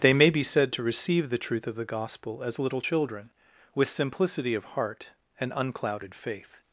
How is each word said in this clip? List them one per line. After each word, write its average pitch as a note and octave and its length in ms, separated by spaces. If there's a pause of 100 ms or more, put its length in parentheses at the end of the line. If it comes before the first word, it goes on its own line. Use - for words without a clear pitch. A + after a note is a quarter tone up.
They C3+ 120
may D3+ 180
be D3+ 100
said C3+ 320
to B2+ 100
receive D3 460
the A#2+ 80
truth A#2 300
of A#2 80
the A2+ 100
Gospel A2+ 580
as A#2+ 140
little C3 240
children, A#2+ 520 (440)
with C#3 160
simplicity C#3 680
of G2+ 80
heart - 480 (280)
and C3 140
unclouded G#2 640
faith. - 420 (160)